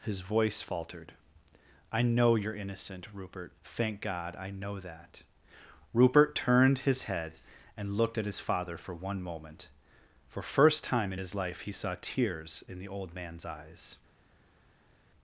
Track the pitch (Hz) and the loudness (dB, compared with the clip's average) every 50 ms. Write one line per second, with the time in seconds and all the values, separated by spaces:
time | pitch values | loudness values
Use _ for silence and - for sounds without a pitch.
0 | - 113 101 92 92 95 107 110 110 110 - - - - 95 85 85 - - 85 | -4 -4 -6 -6 -4 0 2 2 2 2 0 -4 -6 -4 -6 -6 -6 -8 -12 -14
1 | 82 - - _ _ _ _ - _ _ - _ _ _ - _ _ _ - 113 | -16 -18 -20 _ _ _ _ -20 _ _ -20 _ _ _ -20 _ _ _ 0 2
2 | 123 120 117 120 120 120 117 113 101 107 107 101 101 98 98 - - - 95 92 | 2 4 4 6 6 6 6 4 2 -2 -6 -6 -6 -8 -6 -6 -6 -6 -6 -10
3 | 90 - 101 101 95 90 - 92 87 - - _ _ - - - 117 110 107 101 | -12 -12 -12 -12 -12 -10 -10 -10 -10 -12 -14 _ _ -10 -4 -2 -2 -2 -2 -4
4 | - 104 92 87 85 87 87 - 95 95 98 98 101 101 101 98 90 87 82 80 | -6 -4 -4 -4 -6 -6 -8 -8 -8 -8 -8 -6 -6 -6 -6 -6 -8 -10 -12 -14
5 | 76 - - - - _ _ _ _ _ - - - - - - - _ - 113 | -16 -20 -20 -20 -20 _ _ _ _ _ -20 -20 -20 -20 -20 -20 -20 _ 6 8
6 | 127 123 127 147 147 147 - - - - 123 123 131 135 139 131 - 139 127 - | 8 10 10 8 6 6 2 -2 2 6 6 8 8 6 6 4 2 0 0 0
7 | - - 98 85 82 80 78 - - - - - - - _ - 101 101 101 104 | -2 -4 -4 -4 -4 -6 -10 -14 -20 -20 -20 -20 -20 -18 _ -8 -6 -2 2 2
8 | 113 113 - 113 101 104 98 - - - 101 92 87 82 85 82 - - 87 82 | 0 2 0 -4 -4 -2 -4 -4 -2 -2 -2 -2 -2 -4 -8 -10 -8 -10 -10 -6
9 | 92 95 101 98 90 90 85 78 78 78 78 85 - - - _ _ _ _ - | -6 -4 -4 -4 -4 -6 -8 -8 -10 -14 -16 -16 -18 -20 -20 _ _ _ _ -20
10 | - _ _ _ _ _ - 98 - - - - 143 156 151 - - - 127 117 | -20 _ _ _ _ _ -10 -8 -8 0 6 8 8 8 6 4 -2 0 0 0
11 | 104 95 92 92 95 90 - 101 92 90 82 - - 104 98 - - 98 90 - | 0 0 -2 -6 -6 -4 -2 -2 -2 -4 -4 -6 -8 -6 -4 -4 -2 -4 -4 -4
12 | - - - 131 123 104 87 80 78 80 - - - - 95 90 95 95 95 101 | -8 -6 0 0 0 0 0 -6 -8 -8 -10 -10 -10 -10 -10 -10 -8 -8 -6 -8
13 | 95 87 85 92 87 85 82 85 - 87 78 76 78 78 87 - - - - - | -8 -8 -8 -10 -10 -10 -10 -10 -10 -10 -10 -10 -12 -16 -12 -10 -10 -10 -10 -12
14 | _ _ _ _ _ _ _ _ _ _ _ _ _ _ _ _ _ _ _ _ | _ _ _ _ _ _ _ _ _ _ _ _ _ _ _ _ _ _ _ _
15 | _ _ _ _ | _ _ _ _